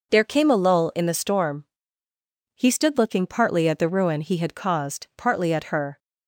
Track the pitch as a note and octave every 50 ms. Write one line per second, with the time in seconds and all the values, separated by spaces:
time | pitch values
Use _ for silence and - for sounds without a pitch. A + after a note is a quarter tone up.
0 | _ _ - G#3+ A3 - - C#4+ D#4 D4+ B3+ G3 F3+ F#3 F#3 E3+ E3 D#3+ - E3+
1 | E3+ E3+ E3 - - - G3+ G3 F3 D3+ C#3+ D3 D3 _ _ _ _ _ _ _
2 | _ _ _ _ _ _ _ _ _ _ _ _ - B3+ - - D4+ D#4 D4 -
3 | A3 - - F#3+ F#3 - - - - - - E3+ E3 D#3+ D#3 - F3 D#3+ F3+ F#3+
4 | F#3+ F3 D#3 D3 D#3 - F#3+ E3 E3+ D#3+ _ - - G3 F3 D#3 C#3+ C#3+ - -
5 | - _ _ - - A#3+ A3+ - F3+ E3 D#3+ D3+ - - - D#3 C#3+ C#3 C#3+ _
6 | _ _ _ _ _